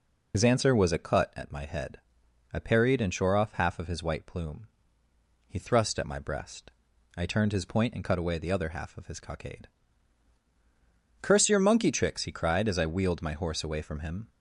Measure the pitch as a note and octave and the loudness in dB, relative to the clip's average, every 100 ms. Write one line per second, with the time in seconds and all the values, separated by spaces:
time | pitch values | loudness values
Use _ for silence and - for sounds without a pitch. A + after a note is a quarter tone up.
0 | _ _ _ G2+ A#2+ B2+ C3+ A#2+ F2+ E2 | _ _ _ 2 4 4 4 4 4 2
1 | - G2 - - B1+ C#2+ C#2+ E2 C2 - | 0 0 0 -6 -10 -10 -8 -8 -8 -12
2 | _ _ _ _ _ E2 - A2+ B2 C3 | _ _ _ _ _ -10 2 4 4 2
3 | G2 - F#2 G2+ G#2+ - F2 - E2+ E2 | 0 0 2 2 0 0 -2 -2 -6 -4
4 | E2 D#2 - F2 D#2+ D2 A2 _ _ _ | -2 -4 -6 -8 -8 -10 -18 _ _ _
5 | _ _ _ _ _ F#2 - A#2+ G#2+ - | _ _ _ _ _ -10 2 2 2 -4
6 | C#2+ C#2 C#2+ C#2 - - - _ _ _ | -6 -6 -6 -8 -8 -16 -20 _ _ _
7 | _ - F2 A2 G#2+ G2 E2 A2+ A#2 - | _ -8 -2 2 2 0 0 0 0 -2
8 | - F2 E2+ E2 E2 F#2+ D#2+ D#2+ - - | -2 0 0 -2 -2 -2 -2 -6 -12 -14
9 | F2+ F2 - D#2 - D2 - _ _ _ | -14 -14 -12 -12 -12 -14 -18 _ _ _
10 | _ _ _ _ _ _ _ _ _ _ | _ _ _ _ _ _ _ _ _ _
11 | _ _ - G3+ - G3+ G3 A3+ F#3 - | _ _ 2 4 6 4 6 4 2 2
12 | E2+ - - - E2 E2+ A2 F2 D#2+ F2 | -2 -2 -10 -2 0 2 2 0 0 0
13 | F#2 E2 D#2+ D2+ E2+ D#2 - D#2 - D#2 | 0 0 -4 -4 -4 -4 -4 -6 -6 -8
14 | D#2 F2+ A2+ _ | -6 -8 -10 _